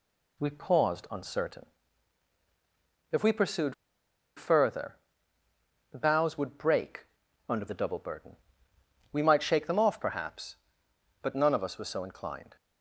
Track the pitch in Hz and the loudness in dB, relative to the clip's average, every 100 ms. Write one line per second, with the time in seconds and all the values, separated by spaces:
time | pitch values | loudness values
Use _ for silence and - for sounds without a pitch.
0 | _ _ _ _ 147 143 - 175 107 87 | _ _ _ _ -4 -4 2 4 4 -2
1 | - 95 - - 85 - - _ _ _ | -8 -10 -4 -4 -4 -8 -20 _ _ _
2 | _ _ _ _ _ _ _ _ _ _ | _ _ _ _ _ _ _ _ _ _
3 | _ 156 220 214 190 - 147 - _ _ | _ 2 2 2 0 0 -4 -4 _ _
4 | _ _ _ - - 160 123 - - - | _ _ _ -20 2 4 4 0 -8 -12
5 | _ _ _ _ _ _ _ _ _ 127 | _ _ _ _ _ _ _ _ _ -2
6 | 151 156 160 151 135 - 156 143 - - | 2 2 2 -2 -6 -2 2 2 0 -14
7 | _ _ _ _ - 117 104 98 95 87 | _ _ _ _ -4 -4 -4 -4 -2 -2
8 | 90 78 - - _ _ _ _ _ _ | -6 -10 -12 -20 _ _ _ _ _ _
9 | _ 147 156 151 - 156 151 185 220 - | _ 0 4 4 4 0 2 2 2 0
10 | 104 90 80 - - - _ _ _ _ | -4 -4 -8 -10 -18 -18 _ _ _ _
11 | _ _ - 135 147 127 92 - 104 101 | _ _ -6 2 2 2 -2 -8 -8 -8
12 | 92 - 82 67 - - _ _ | -8 -10 -10 -10 -14 -20 _ _